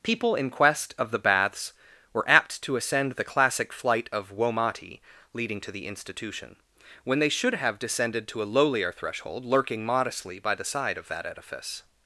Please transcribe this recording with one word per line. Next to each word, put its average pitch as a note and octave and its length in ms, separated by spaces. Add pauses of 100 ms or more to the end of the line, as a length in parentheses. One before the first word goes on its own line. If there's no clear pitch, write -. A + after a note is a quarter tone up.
People A3+ 300
in C3+ 160
quest - 480
of A#2 140
the A2 80
baths G2 540 (380)
were - 160
apt - 360
to C#3 120
ascend C#3 380
the - 160
classic C3 420
flight A#2 400
of G2 200
womati A2+ 680 (340)
leading A2 280
to - 100
the G2 140
Institution, - 720 (480)
when C3+ 160
they D3+ 100
should A#3+ 240
have B2+ 260
descended A#2 480
to A2+ 140
a G#2+ 40
lowlier A2+ 480
threshold E2+ 520
lurking A#2 400
modestly A#2 540
by G#2 160
the G2 100
side A#2 320
of F2+ 100
that E2 200
edifice. - 560 (220)